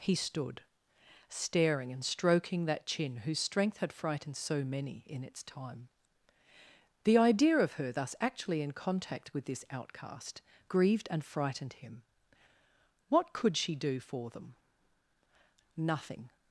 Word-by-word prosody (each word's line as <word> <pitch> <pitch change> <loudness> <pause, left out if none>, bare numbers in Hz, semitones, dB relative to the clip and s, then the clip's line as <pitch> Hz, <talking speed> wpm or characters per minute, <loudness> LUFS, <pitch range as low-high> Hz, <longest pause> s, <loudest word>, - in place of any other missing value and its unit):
He 190 - +2
stood, 170 - -3 0.7
staring, 150 -7 +2
and 130 0 -8
stroking 175 +2 +3
that 155 -1 -2
chin 140 -6 -2
whose 155 +6 -3
strength 200 +1 +1
had 180 -4 -2
frightened 150 -3 -5
so 145 0 -1
many 135 -3 -6
in 135 -4 -8
its - - -12
time. 125 -3 -13 1.1
The 220 +2 +8
idea 235 +8 +7
of - - +4
her 140 -6 -4
thus 135 0 -4
actually 230 -10 -1
in 145 -1 -4
contact 185 +1 -4
with 145 -3 -5
this 135 -2 -6
outcast - - -11 0.3
grieved 190 +4 +4
and 160 -5 -3
frightened 140 -3 -4
him. 115 -2 -17 1.1
What 340 +4 +4
could 220 -10 +2
she 165 +2 +1
do 135 -2 -2
for 125 -2 -8
them? - - -16 1.2
Nothing. 160 -7 -4
150 Hz, 140 wpm, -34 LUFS, 130-185 Hz, 1.2 s, The